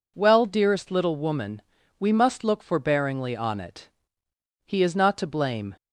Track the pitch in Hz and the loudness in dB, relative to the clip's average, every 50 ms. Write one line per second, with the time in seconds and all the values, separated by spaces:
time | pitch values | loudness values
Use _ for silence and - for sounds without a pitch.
0 | _ _ _ 170 196 214 220 226 240 202 185 214 202 202 202 185 - - 190 185 | _ _ _ 2 4 6 6 6 4 2 2 2 2 2 2 0 -4 -4 -2 -2
1 | 175 175 160 143 147 160 151 139 107 101 107 110 _ _ _ _ _ _ _ _ | 0 0 -2 -2 -2 -2 -2 -2 -4 -6 -8 -12 _ _ _ _ _ _ _ _
2 | 190 208 214 220 240 254 - - - 220 214 - - - 180 156 127 151 147 143 | 0 2 4 4 2 2 0 -2 -2 -2 -2 -2 -2 -4 -4 -2 0 0 0 0
3 | 143 135 135 131 131 123 120 107 113 113 107 101 90 85 _ - - _ _ _ | 0 -2 -4 -4 -4 -6 -6 -4 -4 -4 -4 -4 -8 -10 _ -20 -20 _ _ _
4 | _ _ _ _ _ _ _ _ _ _ _ _ _ _ - 196 180 175 160 196 | _ _ _ _ _ _ _ _ _ _ _ _ _ _ 0 0 0 0 2 2
5 | 190 196 202 - 196 151 143 151 143 131 120 110 104 101 98 _ _ _ | 2 2 2 -2 -8 -6 -2 -2 -2 -2 -2 -6 -8 -8 -12 _ _ _